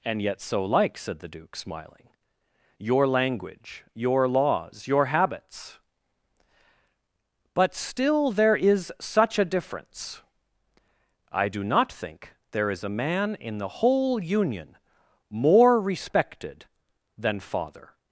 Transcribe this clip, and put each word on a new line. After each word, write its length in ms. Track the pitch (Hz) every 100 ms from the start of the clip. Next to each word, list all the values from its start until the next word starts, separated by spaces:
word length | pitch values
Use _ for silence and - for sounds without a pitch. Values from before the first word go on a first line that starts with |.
"And 180 | 117 107
yet 200 | 101 98
so 240 | - 107
like," 320 | 95 139 208 -
said 220 | - 80
the 80 | 85
Duke, 280 | 82 80
smiling; 540 | - - 80 78 - _ _ _ _ _ _ _ _
"your 300 | 107 127 139
language, 760 | 131 131 117 90 - - - _
your 340 | 113 123 131 127
laws, 600 | 131 143 98 82 104 123
your 180 | 139 135
habits!" 760 | 151 180 95 _ - - - _ _ _ _ _ _ _ _ _ _ _ _ _ _ _ _ _
"But 200 | - 180
still 580 | - - - 269 302 285
there 240 | 196 220 185
is 360 | 196 202 170 -
such 380 | - 214 220 -
a 80 | 185
difference! 760 | 185 - 87 - - - - _ _ _ _ _ _ _ _ _ _ _
I 160 | 95 101
do 160 | 101
not 280 | 101 147 -
think 420 | - 82 80 - _ _
there 180 | 110 104
is 140 | 92
a 40 | 101
man 460 | 104 139 180 208 214
in 220 | 113 107
the 100 | 98
whole 540 | - 247 269 262 240
Union 560 | 165 214 180 98 76 _ _ _ _ _ _
more 500 | 107 139 208 247 240
respected 880 | 196 185 - 185 - - 80 71 - _ _ _ _ -
than 240 | 110 104
father." 540 | - 95 78 76 - _ _